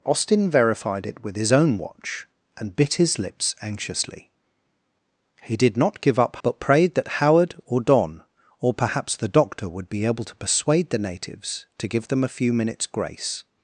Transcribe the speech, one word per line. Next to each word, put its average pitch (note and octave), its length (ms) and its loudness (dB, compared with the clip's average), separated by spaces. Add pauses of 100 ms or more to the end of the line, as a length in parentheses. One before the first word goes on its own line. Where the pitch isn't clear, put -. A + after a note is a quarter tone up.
Austin G3 460 2
verified A2+ 560 0
it - 180 -10
with G2+ 120 -8
his G#2+ 180 2
own C#3 240 4
watch, - 480 -10 (320)
and G#2 180 -10
bit C#3+ 200 0
his E3+ 240 0
lips - 420 -6
anxiously. - 680 -8 (1120)
He A2+ 120 -4
did G#2+ 220 4
not F3 240 0
give B2 160 4
up A#2+ 260 2
but - 160 -2
prayed D#3+ 360 4
that - 240 -2
Howard E3 360 4 (100)
or B2 160 0
Don, G2 420 2 (380)
or B2 140 2
perhaps - 420 -4
the A2 120 -4
doctor G#2 400 0
would F2+ 200 -10
be G#2 160 -4
able A#2 200 -2
to - 100 -14
persuade - 560 -2
the A#2 80 0
natives - 680 -8 (140)
to G#2+ 100 -4
give A2+ 200 -4
them C3 140 0
a B2+ 120 -4
few A#2+ 180 0
minutes A2+ 340 -2
grace. - 580 -8 (180)